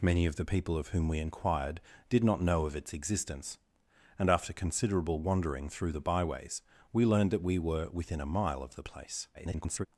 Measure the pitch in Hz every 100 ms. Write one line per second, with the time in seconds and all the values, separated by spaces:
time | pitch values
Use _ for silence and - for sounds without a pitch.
0 | 92 87 85 76 82 95 87 80 73 90
1 | 80 80 78 - 95 78 69 80 - -
2 | _ 123 113 104 87 85 78 73 - 76
3 | 80 101 - 69 - - _ _ _ _
4 | - - 92 87 - - 87 - 120 95
5 | 82 78 85 95 82 69 73 - 87 78
6 | 85 87 85 65 - - _ - - 113
7 | 117 104 98 95 90 92 82 80 80 87
8 | 80 80 71 90 95 67 65 - - 67
9 | - - - - - 80 82 - 98